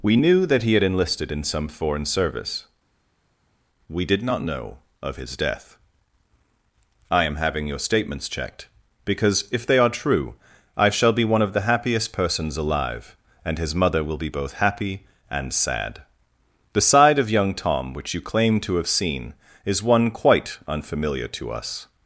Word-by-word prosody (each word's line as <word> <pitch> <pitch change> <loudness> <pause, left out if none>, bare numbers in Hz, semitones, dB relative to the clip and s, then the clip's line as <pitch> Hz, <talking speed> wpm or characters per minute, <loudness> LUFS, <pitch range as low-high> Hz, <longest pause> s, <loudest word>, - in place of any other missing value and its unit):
We 105 +3 +4
knew 180 +7 +5
that 130 -8 +2
he 110 -1 +3
had 100 - +5
enlisted 95 -1 0
in 75 -1 -5
some 75 +1 -2
foreign 75 -1 -4
service. 75 - -2 1.3
We 90 +3 -3
did 100 +3 +1
not 125 0 -2
know - - -7 0.3
of - - -7
his 65 0 -10
death. - - -4 1.3
I - - +4
am 75 -2 -3
having 80 -1 -2
your 70 -2 -6
statements 75 - -1
checked, - - -8 0.4
because, 100 0 +1
if 120 -1 -3
they 130 -1 +5
are 120 -1 +6
true, 120 +1 -1 0.4
I 105 0 +5
shall 115 +3 +4
be 120 0 +2
one 110 0 +3
of 100 -2 -1
the 100 - +1
happiest 115 0 0
persons 85 -4 -2
alive, 75 -2 -4 0.3
and 80 0 -4
his 80 -1 -3
mother 90 -4 +2
will 75 0 -6
be 80 - -5
both 70 -2 -7
happy 100 -1 -1 0.3
and 70 -3 -5
sad. - - -1 0.7
The 105 - +2
side 140 +6 +8
of 115 -6 +1
young 100 -3 +2
Tom 65 -8 -2
which 75 - -7
you - - -4
claim 110 -1 +2
to 95 -4 -3
have 85 -1 -2
seen 75 - 0 0.3
is 100 +1 0
one 115 -1 +4
quite - - +3
unfamiliar 75 -2 -4
to - - -8
us. - - -7
95 Hz, 170 wpm, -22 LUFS, 75-110 Hz, 1.3 s, side